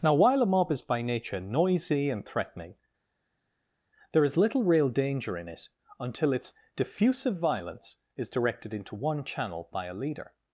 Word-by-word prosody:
Now, 155 -2 +6
while 255 - +7
a 245 - +5
mob 185 -3 +3
is 140 - 0
by 120 -1 -1
nature 115 -4 -3
noisy 150 - +2
and 105 -7 -4
threatening, - - -6 1.4
there 155 -2 +6
is 145 +2 0
little 225 +7 +4
real 160 -7 +5
danger 135 -6 -1
in 85 0 -9
it 85 - -10 0.3
until 125 +4 0
its 125 - -2 0.2
diffusive 255 -1 +2
violence 130 - -3 0.2
is - - -5
directed 120 -3 -1
into 105 0 -8
one 150 +5 -2
channel 85 -10 -6
by 90 - -4
a 90 - -8
leader. 145 +9 -7
140 Hz, 165 wpm, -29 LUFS, 115-170 Hz, 1.4 s, while